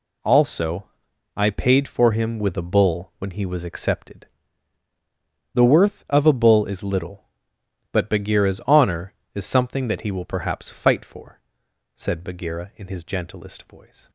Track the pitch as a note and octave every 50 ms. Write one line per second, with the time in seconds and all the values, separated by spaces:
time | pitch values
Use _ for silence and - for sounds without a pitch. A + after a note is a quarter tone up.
0 | _ _ _ _ _ G#2 A#2+ C#3+ D3 - - - E2+ D#2+ E2+ G2 - _ _ _
1 | _ _ _ _ _ _ _ G#2 G#2 G#2+ - - - B2 C3 C#3 C#3 - _ -
2 | B2 A#2 A2 A2+ A2+ A2+ A#2 A2 G#2 G2 F#2 G2 E2+ F2 F2+ G2+ G2+ F2+ E2 F2
3 | F2+ _ _ _ G2+ G2 E2+ G2+ G2 F2+ F2+ F2 F2 F2 - - - - F2+ _
4 | _ - - - - _ _ _ _ _ _ _ _ _ _ _ _ _ _ _
5 | _ _ _ _ _ _ _ _ _ _ _ B2 B2 A#2+ C#3 E3 G3 G3+ _ _
6 | _ - C#3+ D3 C#3+ D#3 C#3+ A#2+ A2+ A2+ A2 G#2+ G#2+ - G2+ F#2 - G2 G2 F#2
7 | F2 E2+ G2+ - _ _ _ _ _ _ _ _ _ _ _ _ _ _ - A2
8 | G2+ - A2 G#2 G2+ G#2+ G#2+ G#2 G2+ G2 F#2+ F#2+ - - D3 D3+ C3 G2+ E2+ E2
9 | F#2 G2+ _ _ _ _ _ G#2 - - - B2+ B2+ B2 - C#3 C3 A#2 G2 -
10 | - G#2+ F#2+ F#2 F2+ - - F2+ F2 F2+ E2+ - - - - - - C#3 B2+ -
11 | - _ - - - - - _ _ _ _ _ _ _ _ _ _ _ _ _
12 | - - F2+ E2 F2 F#2+ F2+ F2 F2+ E2 E2 E2+ F2 F#2+ _ - G2 F2+ G2 F2
13 | E2 - - F#2 F2 E2+ - F2+ F2 F2+ - - - _ G2+ E2 - _ _ -
14 | - _